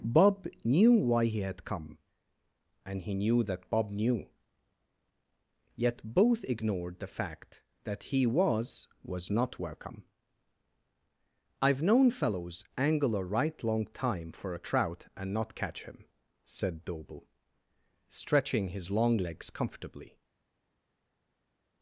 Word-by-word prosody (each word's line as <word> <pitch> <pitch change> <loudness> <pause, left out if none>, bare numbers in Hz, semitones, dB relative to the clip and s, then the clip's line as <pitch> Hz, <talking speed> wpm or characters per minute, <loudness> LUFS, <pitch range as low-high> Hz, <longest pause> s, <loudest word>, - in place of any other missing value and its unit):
Bob 190 - +5 0.2
knew 170 - +7
why 120 - +5
he 110 -2 -1
had 95 -3 -6
come, 80 -6 -7 0.8
and 95 -1 -6
he 100 - -4
knew 110 +5 +3
that 90 -3 -6
Bob 110 -2 +1
knew. 110 +3 0 1.5
Yet 120 0 0
both 215 - +4
ignored 100 -7 -3
the - - -9
fact - - -8 0.2
that 105 -1 -6
he 135 -2 +2
was 120 - +1 0.2
was 90 -1 -6
not 120 +5 0
welcome. 85 -4 -9 1.6
"I've 135 +1 +3
known 245 +8 +7
fellows 90 - -3
angle 140 -4 +2
a 95 - -1
right 130 - -1
long 110 -1 0
time 105 -7 -4
for 90 0 -7
a - - -9
trout - - -1
and 95 0 -6
not 110 +1 -2
catch - - -5
him," - - -16 0.4
said 85 -3 -1
Doble, 80 -3 -10 0.8
stretching 95 - +2
his 90 -1 -5
long 115 +3 +3
legs 85 -5 -4
comfortably. - - -8
110 Hz, 125 wpm, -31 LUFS, 95-125 Hz, 1.6 s, knew